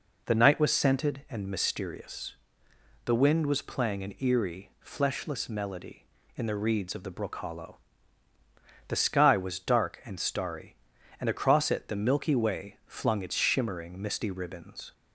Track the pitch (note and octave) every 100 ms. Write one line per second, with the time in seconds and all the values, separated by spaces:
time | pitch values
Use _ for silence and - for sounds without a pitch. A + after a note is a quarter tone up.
0 | _ _ - A2+ B2+ - D3+ - C3+ C3+
1 | D3+ C3+ - A#2 G2 G2 - - F#2 D#2+
2 | - - - - _ _ _ - - -
3 | - A#2 C#3+ D#3+ D3 C#3+ - - A#2 G2+
4 | G2 - C3 B2 F#2+ E2+ - _ - -
5 | C#3 - - C3+ - G#2 G2+ F#2 F#2 -
6 | _ _ _ - A2+ G#2 A2 A2 F2+ G2
7 | F#2 F2+ G2+ - E2+ E2 E2 - _ _
8 | _ _ _ _ _ _ - - - A#2+
9 | - - D3 G#2 F#2 - - B2 F2 -
10 | A#2+ F#2 - - F#2 D#2+ - _ _ _
11 | - - A2+ - - D3+ - A2 - G2+
12 | A2 C#3+ - C3+ A2 F2 G2+ - _ -
13 | B2+ G#2+ F#2 - - - A#2 F2 E2+ F2+
14 | G#2 - G#2+ F#2 F2 F2 G2+ - - _
15 | _